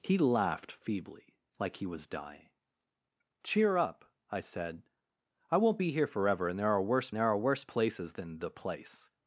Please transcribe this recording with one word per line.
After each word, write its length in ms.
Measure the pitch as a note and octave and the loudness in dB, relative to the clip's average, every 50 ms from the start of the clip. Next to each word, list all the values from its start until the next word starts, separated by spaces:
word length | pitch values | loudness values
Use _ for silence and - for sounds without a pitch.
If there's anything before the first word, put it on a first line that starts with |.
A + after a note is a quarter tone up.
He 160 | - - F#3+ | 2 2 2
laughed 540 | F#3+ D#3 B2+ A#2+ A2 G2+ F2 D#2+ - - - | 4 4 4 4 4 4 2 0 -4 -8 -18
feebly, 680 | - - - - G#2+ F#2+ - - - - - _ _ _ _ _ _ _ | -20 -10 -4 -2 -2 -2 -4 -8 -16 -18 -20 _ _ _ _ _ _ _
like 180 | G#2 F#2 - | -4 -4 -4
he 80 | - G2+ | -6 -6
was 220 | F#2 E2+ D#2+ D2+ | -6 -6 -8 -8
dying. 420 | _ - D2+ C#2+ D2 D2+ D#2+ - _ _ _ _ _ _ _ _ _ _ _ _ _ _ _ _ _ _ _ - | _ -8 -8 -8 -10 -14 -18 -20 _ _ _ _ _ _ _ _ _ _ _ _ _ _ _ _ _ _ _ -8
"Cheer 340 | - - G#3 A3 G#3 F#3 | 0 2 4 4 4 4
up," 360 | F3+ D#3+ F2+ D#2 _ - _ _ _ _ _ | 2 2 0 -2 _ -20 _ _ _ _ _
I 100 | G#2 F#2+ | -6 -6
said. 440 | F2 - - G2 E2+ E2+ E2 E2 - _ _ _ _ _ _ _ _ _ _ _ _ _ | -6 -6 -6 -6 -6 -6 -6 -10 -16 _ _ _ _ _ _ _ _ _ _ _ _ _
"I 80 | E3 | 2
won't 220 | F#3+ A3 A3+ G#3+ | 4 4 4 2
be 140 | G#3+ F#3 E3+ | 2 -2 0
here 160 | C#3 D#3+ D3 | 2 0 0
forever, 400 | C#3 - G#2 G2 G2+ G2 F2+ F2+ | 0 0 2 2 2 2 2 0
and 100 | F2 F2+ | -2 0
there 120 | G2 G#2 G#2+ | 0 2 2
are 120 | G#2 G2 | 2 2
worse 280 | F#2+ G2+ B2 C3 B2+ - G#2+ | 2 2 0 0 0 -2 -2
there 120 | A2 A2+ | 0 2
are 120 | A2+ G#2+ | 2 2
worse 260 | G2+ A2 C3+ C#3 C3 | 2 2 0 0 0
places 500 | - - - A#2+ A2+ A2 - - F2 E2 | -4 -4 0 0 0 0 0 -4 -8 -8
than 260 | - - F2+ E2+ E2 D#2+ | -8 -10 -10 -10 -8 -8
the 120 | F2 E2 | -8 -8
Place." 600 | - - - F#2+ E2+ D2+ D#2+ - - - - - _ _ _ | -8 -8 -6 -6 -6 -6 -10 -16 -16 -16 -18 -20 _ _ _